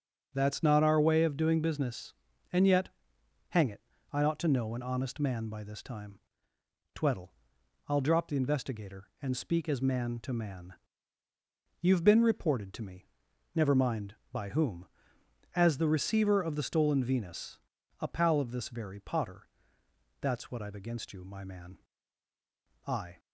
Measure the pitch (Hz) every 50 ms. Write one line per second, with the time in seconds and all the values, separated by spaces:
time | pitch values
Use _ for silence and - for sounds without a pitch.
0 | _ _ _ _ _ _ _ 139 135 139 - - - 151 147 151 156 156 156 156
1 | 151 160 156 160 165 160 143 139 160 160 165 160 151 165 156 131 135 123 117 -
2 | - - _ _ _ _ _ _ _ _ - 180 190 190 185 180 185 - _ _
3 | _ _ _ _ _ _ _ _ _ _ - 180 156 117 104 - _ _ _ _
4 | _ _ - 143 147 151 151 - - 165 139 127 117 110 117 123 123 127 127 127
5 | 131 131 - - 143 135 123 113 113 110 107 107 104 104 107 104 - - 120 107
6 | 104 104 98 98 _ _ _ _ _ _ _ _ _ _ _ _ _ _ _ -
7 | 156 147 123 95 87 - _ _ _ _ _ _ _ _ _ _ _ - 147 143
8 | 131 143 165 165 165 - 147 139 127 123 147 135 - - 120 107 104 95 95 98
9 | - _ _ _ - 131 127 123 - _ 170 170 160 160 147 120 131 131 131 127
10 | 120 120 120 117 - - 127 117 110 101 95 90 87 90 - _ _ _ _ _
11 | _ _ _ _ _ _ _ _ _ _ _ _ _ _ _ _ - 175 190 175
12 | 165 202 214 226 233 233 220 - - 165 135 113 101 95 - - 113 95 92 90
13 | _ _ _ _ _ _ _ _ _ _ _ 160 156 139 139 131 131 123 113 107
14 | 104 98 - _ _ _ - 117 101 101 92 - 156 120 92 85 87 _ _ _
15 | _ _ _ _ _ _ _ _ _ _ - 180 175 170 147 131 165 151 156 143
16 | - - - 220 220 202 202 196 170 165 151 147 139 - - 160 151 151 147 135
17 | 127 117 131 123 101 87 85 - - - - _ _ _ _ _ _ _ _ _
18 | - - - - 170 170 160 147 135 117 120 123 - - 120 117 110 95 95 104
19 | _ - - 160 127 95 92 98 - _ _ _ _ _ _ _ _ _ _ _
20 | _ _ _ _ - 139 127 117 - - 127 117 107 104 101 104 95 117 117 117
21 | - - - 92 92 98 101 98 98 95 92 90 87 90 95 - _ _ _ _
22 | _ _ _ _ _ _ _ _ _ _ _ _ _ _ _ _ _ - 127 110
23 | 90 87 85 _ _ _